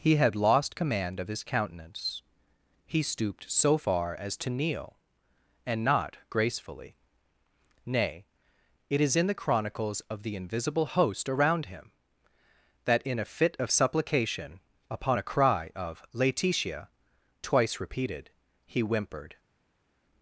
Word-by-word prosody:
He 155 Hz, 0 st, +6 dB
had 150 Hz, -6 st, +4 dB
lost 110 Hz, +7 st, +4 dB
command 100 Hz, -, -2 dB
of 90 Hz, -, -5 dB
his 105 Hz, 0 st, -5 dB
countenance. 85 Hz, -6 st, -4 dB, 0.6 s
He 160 Hz, -1 st, +1 dB
stooped 110 Hz, -7 st, -3 dB
so 150 Hz, +1 st, +6 dB
far 85 Hz, -, -1 dB
as 100 Hz, -1 st, -5 dB
to -, -, -4 dB
kneel, 145 Hz, +5 st, -3 dB, 0.7 s
and 115 Hz, -2 st, -1 dB
not 140 Hz, +4 st, +2 dB
gracefully. 115 Hz, +1 st, -2 dB, 0.9 s
Nay, -, -, -1 dB, 0.6 s
it 140 Hz, +1 st, +1 dB
is 150 Hz, +1 st, +4 dB
in 170 Hz, +2 st, +4 dB
the 205 Hz, 0 st, -2 dB
chronicles 105 Hz, -2 st, -1 dB
of 110 Hz, -2 st, -8 dB
the 105 Hz, -3 st, -5 dB
invisible 115 Hz, -, -1 dB
host 170 Hz, -3 st, +1 dB
around 145 Hz, +4 st, +3 dB
him, 90 Hz, -2 st, -16 dB, 0.9 s
that 120 Hz, -1 st, +4 dB
in 130 Hz, -3 st, -3 dB
a 105 Hz, -, -2 dB
fit 165 Hz, +9 st, +1 dB
of 125 Hz, -3 st, 0 dB
supplication, 135 Hz, -3 st, +2 dB, 0.3 s
upon -, -, 0 dB
a -, -, -4 dB
cry -, -, +3 dB
of 85 Hz, -3 st, -8 dB
"Laetitia!" 130 Hz, +9 st, 0 dB, 0.5 s
twice -, -, +2 dB
repeated, 130 Hz, 0 st, -6 dB, 0.3 s
he 125 Hz, -, -3 dB
whimpered. 110 Hz, -3 st, -3 dB
120 Hz, 130 wpm, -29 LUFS, 105-150 Hz, 0.9 s, He